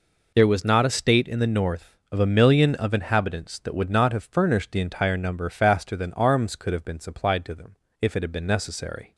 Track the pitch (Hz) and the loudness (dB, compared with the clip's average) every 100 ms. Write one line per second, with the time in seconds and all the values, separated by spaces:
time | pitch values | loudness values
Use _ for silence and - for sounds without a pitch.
0 | _ _ _ 113 110 101 107 110 127 - | _ _ _ 4 4 2 2 2 2 -2
1 | - 117 123 117 117 107 95 85 - _ | 2 2 2 -2 0 0 -2 -4 -12 _
2 | _ 101 101 104 123 143 147 139 110 104 | _ -2 2 6 6 6 4 0 -2 -2
3 | 92 110 98 85 80 - - 90 95 107 | 0 0 0 -8 -12 -12 -8 -4 0 2
4 | 123 117 - - 185 107 - 95 90 - | 2 -2 -4 -2 2 0 0 -4 -4 -2
5 | 95 92 92 90 85 - 104 101 - 92 | -2 0 -4 -4 -8 2 2 2 -2 -6
6 | 90 - 120 139 110 - - 85 87 85 | -6 0 2 2 -2 -4 -6 -6 -6 -10
7 | - - 101 92 87 82 90 _ _ _ | -12 -4 -2 -2 -4 -14 -16 _ _ _
8 | 110 98 87 82 87 104 - - 82 78 | -2 -2 -6 -6 -2 -2 -4 -10 -10 -12
9 | - | -16